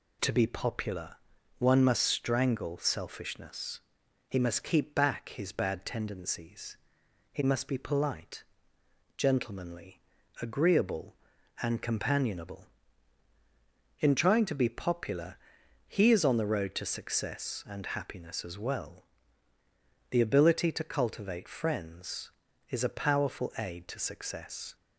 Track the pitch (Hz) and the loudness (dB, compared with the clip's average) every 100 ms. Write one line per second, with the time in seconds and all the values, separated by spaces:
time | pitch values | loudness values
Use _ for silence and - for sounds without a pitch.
0 | _ _ - 117 113 - 120 - - 92 | _ _ 0 4 2 2 -2 -2 -4 -4
1 | 82 - _ _ _ _ 123 131 131 117 | -8 -16 _ _ _ _ 6 8 6 4
2 | - - - 120 131 113 87 87 - - | 0 0 0 2 2 2 -2 -2 -2 -2
3 | 90 - 85 - 82 - - - _ _ | -6 -8 -10 -10 -12 -12 -10 -12 _ _
4 | _ _ _ 131 123 - - 160 - - | _ _ _ 0 2 0 2 2 2 2
5 | 143 131 - - 98 - 98 95 - 117 | 2 2 -10 -8 -8 -2 -2 -2 -6 -4
6 | 107 95 87 - 85 - - - _ _ | -4 -6 -6 -8 -10 -14 -14 -16 _ _
7 | _ _ _ - 135 131 - 135 - 143 | _ _ _ -2 0 0 -2 -6 0 0
8 | 147 82 - - - _ _ _ _ _ | 0 -4 -12 -18 -18 _ _ _ _ _
9 | _ - 135 131 - 98 87 87 92 - | _ 2 4 4 0 -8 -8 -10 -14 -20
10 | _ _ _ - 117 135 170 165 92 82 | _ _ _ -8 -6 2 4 4 2 -4
11 | 90 _ _ _ _ - 117 117 - 110 | -6 _ _ _ _ -4 0 0 0 -2
12 | - 143 127 90 87 - - _ _ _ | 2 2 2 -2 -8 -12 -14 _ _ _
13 | _ _ _ _ _ _ _ _ _ _ | _ _ _ _ _ _ _ _ _ _
14 | 147 135 175 226 214 135 120 - - 170 | 2 4 4 4 2 2 0 2 -2 -2
15 | - 90 85 - - _ _ _ _ - | -4 -6 -6 -14 -20 _ _ _ _ 4
16 | 226 220 147 120 104 107 98 - 98 - | 6 6 4 2 2 0 0 -4 -6 -6
17 | - - 90 80 - - - 101 95 - | -4 -4 -4 -8 -10 -10 -10 -8 -6 -6
18 | - 92 85 - 87 95 113 127 73 90 | -6 -12 -10 -10 -10 -6 -4 -4 -6 -14
19 | _ _ _ _ _ _ _ _ _ _ | _ _ _ _ _ _ _ _ _ _
20 | _ 127 110 139 160 165 170 - - - | _ 2 6 6 6 6 0 -2 -4 0
21 | 117 - 98 90 - - 165 127 82 87 | -2 -2 -6 -8 -8 -4 -2 -2 -6 -12
22 | - - - _ _ _ _ 120 120 - | -12 -12 -12 _ _ _ _ -4 -4 -2
23 | 151 143 143 - 120 - 101 87 - - | 0 2 0 -2 -6 -4 -6 -8 -10 -10
24 | - - - 85 80 - - - _ | -8 -8 -8 -10 -10 -12 -14 -16 _